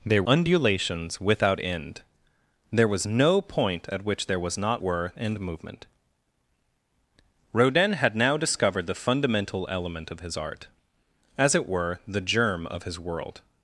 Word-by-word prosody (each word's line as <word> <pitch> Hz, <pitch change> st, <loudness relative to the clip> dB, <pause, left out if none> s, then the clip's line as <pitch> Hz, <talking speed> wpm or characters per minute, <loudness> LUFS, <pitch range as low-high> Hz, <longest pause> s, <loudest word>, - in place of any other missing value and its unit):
There 105 Hz, -3 st, +4 dB
undulations 115 Hz, -, +2 dB
without 100 Hz, -1 st, +2 dB
end. 85 Hz, -5 st, -6 dB, 0.7 s
There 115 Hz, 0 st, +5 dB
was 100 Hz, -2 st, -1 dB
no 145 Hz, -, +4 dB
point 90 Hz, -, -2 dB
at 95 Hz, 0 st, -6 dB
which 105 Hz, -1 st, -2 dB
there 95 Hz, -2 st, -1 dB
was 85 Hz, +1 st, -4 dB
not 110 Hz, +3 st, -1 dB
were 90 Hz, -1 st, -3 dB
and 110 Hz, -2 st, -4 dB
movement. 85 Hz, -4 st, -11 dB, 1.7 s
Rodin 165 Hz, -, +5 dB
had 110 Hz, -, +1 dB
now 130 Hz, +6 st, +4 dB
discovered 105 Hz, -, +1 dB
the -, -, -3 dB
fundamental 110 Hz, -8 st, -1 dB
element 90 Hz, -3 st, -6 dB
of 85 Hz, 0 st, -12 dB
his 85 Hz, -2 st, -8 dB
art; 80 Hz, +1 st, -8 dB, 0.7 s
as -, -, +5 dB
it -, -, +1 dB
were, 90 Hz, -1 st, -3 dB
the 105 Hz, +1 st, -3 dB
germ 95 Hz, -3 st, +1 dB
of 85 Hz, +1 st, -9 dB
his 90 Hz, -2 st, -9 dB
world. 85 Hz, -1 st, -9 dB
95 Hz, 150 wpm, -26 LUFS, 90-115 Hz, 1.7 s, There